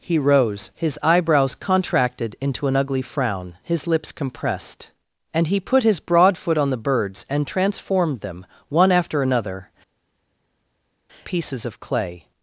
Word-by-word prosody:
He 170 -2 0
rose, 130 -8 +2
his 160 -4 -3
eyebrows 160 -5 +4
contracted 125 - 0
into 140 0 -2
an 135 -1 +1
ugly 135 -1 0
frown, 100 - -4
his 170 -3 -3
lips 165 -2 -1
compressed. 135 -5 -6 0.4
And 165 +1 +2
he 195 +5 +1
put 260 +7 +2
his 215 -6 +3
broad 175 +3 +5
foot 165 -3 -1
on 140 -2 +2
the 120 -4 -4
birds 105 -8 -1
and 145 +1 0
transformed 185 - -1
them, 90 -2 -9 0.2
one 180 +5 +5
after 170 -5 +2
another, 105 -8 -2 1.6
pieces 145 -9 -4
of 120 -2 -8
clay. 90 -6 -4
140 Hz, 145 wpm, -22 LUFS, 120-170 Hz, 1.6 s, broad